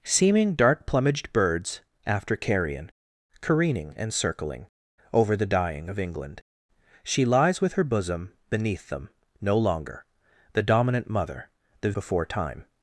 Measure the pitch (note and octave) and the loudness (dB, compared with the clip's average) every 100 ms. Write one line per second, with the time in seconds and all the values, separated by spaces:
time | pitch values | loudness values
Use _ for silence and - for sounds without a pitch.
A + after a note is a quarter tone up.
0 | - - F#3+ G#3+ G#3+ D3+ A#2+ D3 - C3+ | -2 2 4 4 2 4 4 4 0 2
1 | C#3 C#3+ - A2+ F#2 E2+ F#2 - _ _ | 2 -2 -2 0 2 0 -4 -12 _ _
2 | - G#2 - A2 - G2 D#2+ C#2 D#2 _ | -4 -4 -2 -4 0 0 0 -6 -12 _
3 | _ _ _ _ - D#3+ E3+ A2+ D2+ D2 | _ _ _ _ 0 2 2 -2 -6 -8
4 | A2 - F2+ - D2+ B1 - _ _ _ | -4 -2 -2 -4 -8 -8 -14 _ _ _
5 | _ - G#2+ G#2 G2+ F#2+ F2 D2+ E2+ G2+ | _ 2 4 2 2 0 0 -6 -8 -6
6 | F2+ D#2 C#2 - _ _ _ _ _ _ | -6 -6 -10 -14 _ _ _ _ _ _
7 | - - B2 B2 E3 F#3 F#3 - D3+ A2 | -4 0 4 4 4 2 -2 0 0 0
8 | F2+ E2+ F2+ _ _ A2 A2 F2+ - C#2 | -2 -6 -8 _ _ -4 -2 -4 -8 -10
9 | C#2 _ _ _ G2+ G#2+ G#2+ E2 D2+ - | -10 _ _ _ 0 2 2 0 -6 -14
10 | _ _ _ _ _ - G#2 A2+ B2 B2 | _ _ _ _ _ -2 4 4 4 -2
11 | - G#2+ D#2+ C2+ - _ _ _ G#2+ G2 | -2 -4 -4 -8 -14 _ _ _ -4 -4
12 | - F#2 E2 - D#2 - - _ | -2 -2 0 -4 -4 -8 -18 _